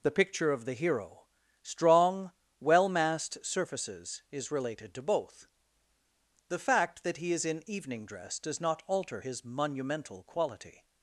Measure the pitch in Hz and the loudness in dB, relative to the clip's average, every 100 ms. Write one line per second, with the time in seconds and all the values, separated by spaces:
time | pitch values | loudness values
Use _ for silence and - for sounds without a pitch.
0 | 147 165 190 - 160 135 117 120 170 127 | 2 2 0 2 0 0 -4 -2 0 0
1 | 92 - _ _ _ _ - - 165 165 | -4 -16 _ _ _ _ -14 2 8 8
2 | 180 190 185 _ _ _ 135 170 190 180 | 8 2 -10 _ _ _ 6 6 6 2
3 | 160 160 - - - 185 175 - - 90 | 2 0 -6 -10 -4 -4 -4 -6 -8 -10
4 | 87 - _ 143 117 147 123 107 107 127 | -12 -14 _ -10 -4 -4 -4 -8 -12 -8
5 | 147 185 - - - _ _ _ _ _ | 0 0 0 -18 -20 _ _ _ _ _
6 | _ _ _ _ _ 175 - 240 175 - | _ _ _ _ _ -4 2 4 2 -2
7 | 175 165 175 170 160 160 185 202 135 117 | -6 -4 -2 0 0 -4 -6 -8 -6 -8
8 | 104 98 90 - 156 147 165 156 - 190 | -8 -12 -10 -8 -6 -2 -2 -2 -2 -4
9 | 180 110 131 120 120 127 147 135 135 156 | -2 -8 -8 -10 -8 -2 -2 -2 -4 -6
10 | - 95 - 170 156 104 85 - _ _ | -8 -16 -8 -2 -2 -4 -16 -20 _ _